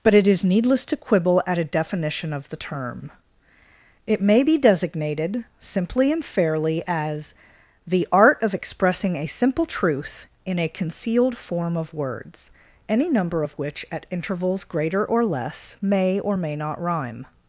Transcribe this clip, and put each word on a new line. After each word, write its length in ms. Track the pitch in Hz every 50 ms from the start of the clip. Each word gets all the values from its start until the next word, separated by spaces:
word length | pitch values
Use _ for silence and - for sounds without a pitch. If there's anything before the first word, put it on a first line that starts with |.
| _
But 100 | 220 202
it 120 | 208 190
is 160 | 202 196 175 -
needless 400 | 185 180 220 233 247 269 254 -
to 120 | - 302
quibble 460 | - - - 226 190 165 180 180 180 -
at 140 | - 180 170
a 40 | 165
definition 720 | 143 - 160 160 - - 180 156 151 - - - 156 151
of 160 | 139 139 -
the 80 | -
term. 540 | - - - 151 143 127 120 123 123 131 143 - _ _ _ _ _ _ _ _ _ _ _ _ _ _ _ _ _ _
It 140 | - 220 -
may 220 | 196 202 208 240
be 160 | 277 302 320
designated, 880 | 302 277 233 190 160 185 160 - 160 151 151 151 151 156 180 208 247 226 _ _ _
simply 520 | - - - 196 180 - - 254 262 277 311
and 100 | 330 285
fairly, 600 | - - 208 170 160 156 156 156 160 160 165 -
as 480 | - 175 160 151 156 151 151 151 - - _ - _ _ _ _ _ _ _ _
the 220 | 170 180 185 170 - -
art 280 | 190 214 262 285 -
of 140 | 233 208 190
expressing 640 | - - - - - 196 180 175 - - 190 180
a 100 | 139 156
simple 380 | - - - 240 269 254 - 330
truth 600 | - - - - 175 143 131 151 - - - - _ _ _ _
in 120 | 185 185
a 120 | 175 165 160
concealed 680 | - - 175 160 - - - 233 226 240 247 262 240
form 380 | - - - 175 170 170 170 170
of 180 | 165 160 151 -
words, 580 | 151 143 131 117 - - - - - - - - _ _ _ _ _ _
any 220 | - 214 226 302 359
number 340 | 294 214 180 170 170 165
of 160 | 151 143 - -
which, 260 | 139 147 - - - -
at 160 | 170 156 - _
intervals 540 | 185 175 160 - 196 170 180 185 185 190 -
greater 400 | _ - 160 151 160 170 196 208
or 200 | - 226 233 240
less, 520 | 214 160 127 117 143 - - - - - _
may 380 | - 196 202 190 185 185 185 202
or 180 | - 208 202
may 200 | 190 175 151 147
not 240 | 151 151 151 151 -
rhyme. 460 | 170 175 170 160 135 120 110 120 131 - _ _ _